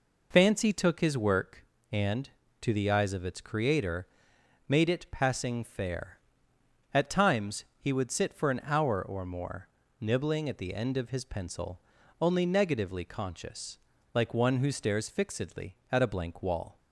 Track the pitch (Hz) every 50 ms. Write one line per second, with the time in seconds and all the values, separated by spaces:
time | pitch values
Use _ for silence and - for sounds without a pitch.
0 | _ _ _ _ _ _ - 180 185 208 214 - - 214 202 - - 180 156 -
1 | 175 160 139 123 104 104 95 92 - - - - - _ _ _ _ _ - 104
2 | 101 101 104 123 135 - _ _ _ _ _ _ - 123 107 104 101 101 104 104
3 | 104 95 98 92 87 92 - - - - - 107 113 135 156 151 104 87 82 90
4 | 90 _ _ _ _ _ _ _ _ _ _ _ _ - 135 151 165 160 180 -
5 | - _ - - 139 131 127 - - 127 120 120 113 - - - 98 90 85 -
6 | - 95 - _ _ _ _ _ _ _ _ _ _ _ _ _ _ _ - 139
7 | 143 - - 185 202 196 139 113 101 101 107 - - _ _ _ - 143 135 131
8 | 131 123 - - 196 - - - - 143 131 120 - 143 147 151 156 135 107 92
9 | - - 98 95 92 90 90 87 87 - - 87 - _ _ _ _ _ _ _
10 | 107 107 117 127 143 151 156 156 156 139 107 - 95 90 95 98 113 131 131 135
11 | 120 - 131 131 - _ - 107 90 87 - - 87 87 90 - _ _ _ _
12 | _ - _ _ 165 175 180 180 180 175 180 196 208 170 143 113 101 87 92 90
13 | 85 _ - - 104 92 82 - - - - - - - - _ _ _ _ _
14 | _ _ _ 120 117 - - 117 120 127 135 127 131 143 131 - - 110 101 107
15 | 110 - - - 202 - - - 101 80 - - 92 90 - _ _ _ - 127
16 | 131 104 101 92 85 85 - - - 92 85 82 - - - _ _ _